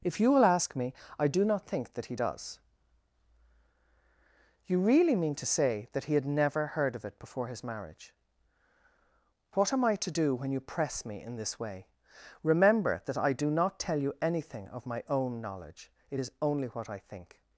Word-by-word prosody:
"If 175 +2 -2
you 235 +5 +6
will 270 -4 +8
ask 180 -4 +4
me, 125 0 -3 0.2
I 150 - +4
do 185 +7 +3
not 210 -3 0
think - - -5
that - - -7
he - - -8
does." - - -4 2.0
"You 180 -1 +1
really 275 - +6
mean 160 -5 0
to - - -7
say 120 -4 +2
that 135 - -3
he 150 - -1
had 145 -2 +3
never 145 +1 +1
heard 140 -4 -1
of 120 - -10
it 105 - -10
before 125 -3 -7
his 125 -1 -10
marriage?" 105 -9 -10 1.4
"What 200 +3 +3
am 260 -2 +2
I 220 -3 +4
to 185 -2 -3
do 155 -5 +2
when 135 +2 -4
you 135 - -1
press 150 +2 -3
me 105 -4 -9
in 115 +1 -11
this 110 -3 -5
way? 100 -5 -9 0.6
Remember 195 +6 +5
that 135 - -5
I 140 - +2
do 145 +4 -1
not 175 +5 +1
tell 160 -5 -1
you 140 0 -1
anything 160 -11 -3
of 125 -1 -12
my 120 -1 -6
own 130 -4 -1
knowledge. 95 -5 -11 0.2
It 135 -1 -3
is 130 -1 -4
only 145 -3 0
what 115 -2 -9
I 100 - -7
think." 95 -2 -18
140 Hz, 195 wpm, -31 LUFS, 120-175 Hz, 2.0 s, will